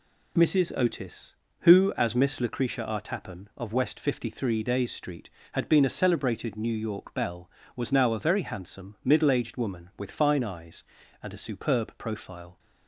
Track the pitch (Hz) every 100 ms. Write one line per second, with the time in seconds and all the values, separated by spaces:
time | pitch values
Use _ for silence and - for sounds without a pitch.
0 | _ _ _ - 165 190 170 - 123 -
1 | 92 - - _ _ _ - 185 196 -
2 | 117 117 135 - 120 - 131 - 123 107
3 | - 117 - 90 104 - 113 117 123 -
4 | - - 113 - 127 110 107 127 120 -
5 | - 87 - _ - - 123 151 135 -
6 | 185 165 131 113 117 107 113 110 110 101
7 | - - 107 87 87 _ - - 120 135
8 | 123 110 147 196 135 120 90 - 95 -
9 | 123 147 147 127 120 - 110 90 87 -
10 | 101 - 147 147 113 85 82 - _ _
11 | - _ 104 98 - 101 - 123 107 _
12 | 117 107 - 87 87 - _ _